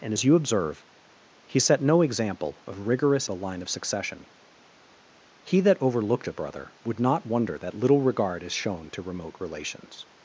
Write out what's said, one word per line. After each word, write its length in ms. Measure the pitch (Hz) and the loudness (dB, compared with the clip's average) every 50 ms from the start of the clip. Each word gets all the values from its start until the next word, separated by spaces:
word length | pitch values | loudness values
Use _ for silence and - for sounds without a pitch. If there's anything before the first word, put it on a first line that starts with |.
And, 120 | - 104 | -4 -4
as 120 | 107 101 - | -2 2 6
you 120 | 131 156 | 6 6
observe, 500 | 175 151 117 113 101 85 78 73 - - - - - _ - - - - _ _ - _ | 6 4 2 0 0 0 -2 -6 -8 -16 -20 -20 -20 _ -20 -20 -20 -20 _ _ -20 _
he 140 | - - 135 | -2 0 0
set 220 | - - 151 - | 4 4 2 4
no 200 | 139 139 160 175 | 4 4 4 4
example 600 | 170 139 113 - 110 104 92 - - 73 71 - - | 4 2 2 -2 -2 -2 -2 -4 -4 -6 -6 -8 -14
of 220 | - - 98 101 | -12 -10 -6 -2
rigorous 400 | 110 127 127 147 143 139 135 - | 0 0 2 2 2 2 2 0
the 120 | - 98 | -4 -6
line 260 | 90 98 95 92 90 | -6 -6 -8 -8 -8
of 80 | 90 - | -6 -8
succession. 560 | - - - - - 101 95 - - 76 - - - _ - - _ - - - _ _ _ - - - _ _ _ _ _ _ _ _ _ | -8 -8 -6 -4 -4 -4 -4 -6 -10 -12 -18 -20 -20 _ -20 -20 _ -20 -20 -20 _ _ _ -20 -20 -20 _ _ _ _ _ _ _ _ _
He 180 | - 180 190 | 2 2 4
that 160 | 185 202 185 - | 6 4 4 4
overlooked 460 | 131 131 120 120 107 104 120 120 - | 2 0 2 2 2 2 0 0 0
a 60 | 95 85 | -8 -6
brother, 400 | - 80 71 - 69 67 - - _ _ | -6 -8 -8 -8 -12 -14 -14 -18 _ _
would 140 | 117 110 113 | -6 -2 0
not 260 | 120 127 143 165 - | 2 2 2 0 0
wonder 320 | 113 113 120 113 98 80 | -2 0 0 0 -2 -4
that 160 | - - 90 - | -6 -8 -8 -4
little 280 | 101 117 127 143 143 | 0 4 4 4 6
regard 420 | 135 131 120 - 107 95 87 85 85 | 4 2 2 2 0 0 -2 -6 -8
is 100 | 87 - | -8 -8
shown 380 | - - 110 95 82 80 78 | -4 -4 -4 -4 -4 -8 -10
to 100 | - - | -12 -10
remote 340 | 87 92 90 90 82 80 76 - | -8 -8 -8 -8 -8 -10 -10 -10
relations. 680 | 92 82 78 76 76 - - - - - - - - - _ - | -10 -8 -8 -8 -8 -10 -10 -12 -18 -20 -18 -20 -20 -20 _ -20